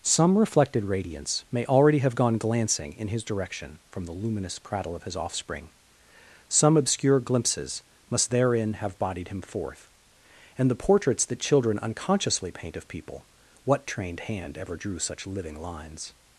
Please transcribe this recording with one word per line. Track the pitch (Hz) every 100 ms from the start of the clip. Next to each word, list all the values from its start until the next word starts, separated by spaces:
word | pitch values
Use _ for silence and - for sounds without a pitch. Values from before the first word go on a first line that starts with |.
Some | - - 170
reflected | 196 214 156 139 120
radiance | 101 98 90 76 - - -
may | 120 120
already | 135 147 151
have | 131
gone | 120 120 113
glancing | 110 117 110 - 76
in | - 107
his | 113
direction | - 101 90 - 71 78 _
from | -
the | 87
luminous | 85 113 107 90 -
prattle | - 101 82
of | 85
his | -
offspring; | 90 82 - - 73 76 _ _ _ _ - - - _
some | - 151
obscure | 156 131 - 139 135
glimpses | 120 123 113 - 67 - _ _ _
must | 120 -
therein | 123 127 117 107 104
have | 104 -
bodied | 98 90 87
him | 98
forth: | - 104 69 - - _ _ _ _ - - -
and | 131
the | 123
portraits | - 196 - 110
that | - -
children | - 143 117 104
unconsciously | 110 107 - 196 - - 90
paint | - 85
of | 82 -
people | 82 - 69 - _ _ _
what | 127 135
trained | - - 92 85
hand | - 104 78 71
ever | 80
drew | 82 104 87
such | - 82 98
living | 98 80 76
lines? | 87 82 78 78 - - _